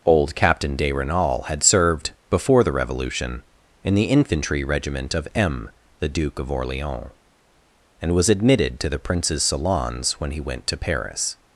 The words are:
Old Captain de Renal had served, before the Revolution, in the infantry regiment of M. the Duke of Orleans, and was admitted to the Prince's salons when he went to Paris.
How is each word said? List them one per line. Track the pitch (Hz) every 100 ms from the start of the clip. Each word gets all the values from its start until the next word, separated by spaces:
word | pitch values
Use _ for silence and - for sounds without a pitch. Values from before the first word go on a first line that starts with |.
Old | - 80 73
Captain | - 87 - 73
de | 67 73
Renal | 69 67 87 80 62
had | - 76
served, | - 101 85 80 - - _
before | 92 - 127
the | 90
Revolution, | 67 64 64 64 - 62 62 - _ _ _
in | 92
the | 101
infantry | 110 139 143 78 67 73
regiment | 69 73 71 67 67
of | 82 78
M. | 117 92 65 53 _ _ _
the | 76
Duke | 73 76 -
of | 65
Orleans, | 67 64 65 73 62 62 _ _ _ _ _ _ _ _ _
and | 82
was | 87 90
admitted | 98 117 135 65 62
to | 78
the | 71
Prince's | - 87 - 73
salons | - 73 82 90 60 60 62
when | - 73
he | 71
went | 69 62 -
to | -
Paris. | - 71 50 - - - _